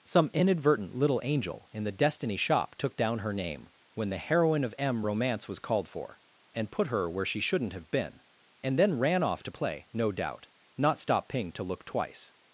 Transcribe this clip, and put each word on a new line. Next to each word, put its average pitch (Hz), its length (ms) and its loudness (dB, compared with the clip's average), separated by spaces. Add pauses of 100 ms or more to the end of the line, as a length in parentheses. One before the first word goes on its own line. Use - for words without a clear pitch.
Some 160 300 4
inadvertent 143 600 4
little 131 280 2
angel 131 480 -2
in 107 120 -6
the 104 80 0
destiny 127 440 0
shop 107 400 0
took - 200 -2
down 113 240 0
her 101 140 -4
name 80 360 -6 (240)
when 110 160 -2
the 95 80 -2
heroine 156 460 2
of 113 140 -4
m 127 280 0
romance 107 420 -2
was 95 120 -6
called 104 280 -2
for, - 320 -10 (340)
and 110 180 -4
put 196 160 0
her 101 220 0
where 92 160 -2
she - 140 -4
shouldn't 117 340 -2
have 90 180 -10
been, 92 300 -2 (420)
and 131 160 0
then 185 180 4
ran 165 260 2
off 101 200 -2
to - 80 -8
play 85 420 -6
no 113 200 0
doubt, 80 360 -6 (300)
not 147 200 2
stop - 300 0
ping 101 240 -4
to 104 120 -6
look 90 200 -4
twice. - 480 -6 (220)